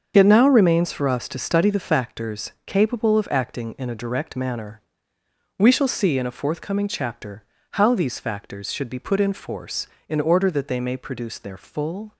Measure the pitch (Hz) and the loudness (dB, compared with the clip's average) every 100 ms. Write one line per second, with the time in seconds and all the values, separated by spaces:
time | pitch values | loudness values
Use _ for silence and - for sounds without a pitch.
0 | _ 196 196 214 269 254 180 165 170 - | _ 6 8 8 8 6 6 4 0 -2
1 | 139 123 - 131 - 165 196 196 - 147 | 0 0 -4 -10 0 2 2 0 0 -2
2 | 123 - 113 107 - _ - 196 214 226 | -2 -8 -6 -6 -12 _ -4 0 2 2
3 | 220 214 202 135 123 - 117 - 127 113 | 0 0 0 -2 -2 -6 -8 -6 -6 -6
4 | 120 123 156 127 131 120 107 107 _ _ | -4 -4 -4 -6 -4 -4 -8 -14 _ _
5 | _ _ _ _ _ - 214 254 269 - | _ _ _ _ _ 4 4 4 0 0
6 | 185 131 123 - 143 165 - 202 202 - | 0 0 -4 -4 -4 -4 -4 -4 -4 -4
7 | 127 - 104 101 _ _ _ - 214 233 | -6 -6 -12 -14 _ _ _ 2 2 2
8 | 139 - 120 101 _ 101 101 - 123 127 | -2 -4 -6 -8 _ -12 -10 -8 -6 -8
9 | - 196 196 190 - 98 90 - - _ | -4 0 0 -2 -8 -10 -8 -10 -10 _
10 | _ 151 151 180 185 147 139 127 127 127 | _ -2 2 2 2 0 -2 -4 -2 -6
11 | - 123 117 - 101 95 - - 151 185 | -8 -8 -8 -8 -12 -14 -10 -6 -6 -6
12 | 214 | -10